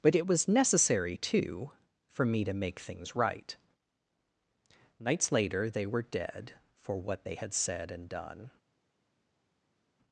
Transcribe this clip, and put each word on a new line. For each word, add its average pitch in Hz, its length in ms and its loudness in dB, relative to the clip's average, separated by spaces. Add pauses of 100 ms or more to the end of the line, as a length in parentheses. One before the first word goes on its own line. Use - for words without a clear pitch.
But 165 140 6
it 170 120 2
was 180 200 2
necessary, 120 680 4
too, - 540 -2 (360)
for - 180 0
me 113 180 2
to 95 100 0
make 98 260 -4
things 87 360 -10
right. 113 400 0 (1400)
Nights 127 320 0
later 104 380 2
they 104 160 -2
were 117 160 0
dead 104 520 -6 (220)
for - 220 -6
what 95 280 -4
they 90 120 -6
had 101 200 -8
said 87 380 -2
and 87 160 -10
done. 90 440 -10 (1600)